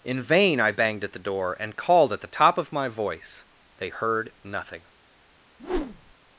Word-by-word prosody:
In 130 +1 -4
vain 160 +2 +5
I 110 -2 +4
banged 105 0 0
at 100 - -7
the 90 - -12
door 95 -2 -3
and 105 0 -7
called 175 +5 +5
at - - -5
the - - -12
top 165 +4 +5
of 175 -5 -4
my 140 -3 -2
voice 110 -4 -8 0.3
they - - -7
heard 115 0 -3
nothing." 100 0 -10
115 Hz, 170 wpm, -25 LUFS, 105-150 Hz, 0.3 s, vain